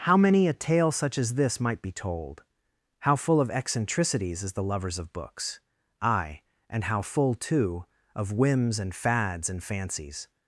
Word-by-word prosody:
How 180 +2 +7
many 195 -1 +7
a 160 - +2
tale 160 +3 +3
such 145 -4 -1
as 120 -2 0
this 130 -7 +2
might 120 -2 -1
be 95 - -7
told! 85 -7 -7 0.6
How 145 +1 +5
full 160 +3 +3
of 130 -6 +2
eccentricities 110 - -1
is 95 -1 -6
the 100 - -3
lovers 95 -2 -3
of 85 -2 -10
books, - - -7 0.4
aye, 95 -9 0 0.3
and 115 -1 -4
how 100 -2 0
full, 135 +1 +1
too, 100 - -1 0.3
of 105 -1 -4
whims 120 -1 +2
and 95 -3 -6
fads 105 -8 0
and 90 -2 -7
fancies 85 -7 -6
110 Hz, 170 wpm, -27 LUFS, 95-135 Hz, 0.6 s, How